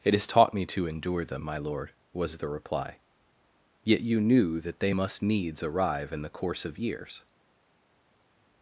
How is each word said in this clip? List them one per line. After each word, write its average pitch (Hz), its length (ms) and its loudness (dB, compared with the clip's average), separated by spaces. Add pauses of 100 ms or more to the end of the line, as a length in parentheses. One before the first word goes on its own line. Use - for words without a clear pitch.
"It 101 120 6
has 101 100 2
taught - 280 6
me 95 140 -2
to 90 200 -2
endure 82 380 -2
them, 71 200 -8
my 76 160 -6
lord," 73 320 -6 (220)
was - 260 -4
the - 80 -4
reply. 73 520 -6 (840)
"Yet 110 180 4
you 113 200 0
knew 104 400 4
that 82 180 -8
they 98 140 2
must 95 320 0
needs 95 420 0
arrive 78 480 -2
in 76 80 -6
the 73 80 -6
course - 380 -4
of 78 120 -8
years?" - 460 -8 (1400)